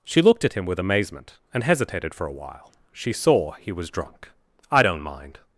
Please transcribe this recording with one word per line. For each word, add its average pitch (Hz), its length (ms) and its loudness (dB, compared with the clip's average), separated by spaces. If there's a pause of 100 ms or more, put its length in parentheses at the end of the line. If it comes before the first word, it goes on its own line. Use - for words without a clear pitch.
She - 180 4
looked 226 220 6
at 131 100 0
him 92 120 -4
with 90 140 -4
amazement, 95 580 -2 (160)
and 120 100 -2
hesitated 113 500 -2
for 90 120 -8
a 73 60 -8
while. 69 400 -16 (200)
She - 220 -8
saw 98 380 2
he - 200 -12
was 85 180 -8
drunk. - 420 -10 (400)
"I 135 120 4
don't 90 200 2
mind." 71 380 -14 (180)